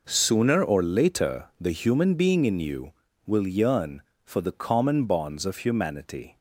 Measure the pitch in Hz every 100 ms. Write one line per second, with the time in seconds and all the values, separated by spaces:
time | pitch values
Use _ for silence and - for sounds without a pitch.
0 | - - - 110 123 165 - 98 87 95
1 | 170 - 78 64 - _ 90 82 113 131
2 | 185 165 185 185 127 92 78 67 69 _
3 | _ _ - 104 98 95 117 127 78 69
4 | _ _ _ 101 87 - - 117 135 147
5 | 117 87 73 73 92 - 120 117 82 73
6 | - 69 58 _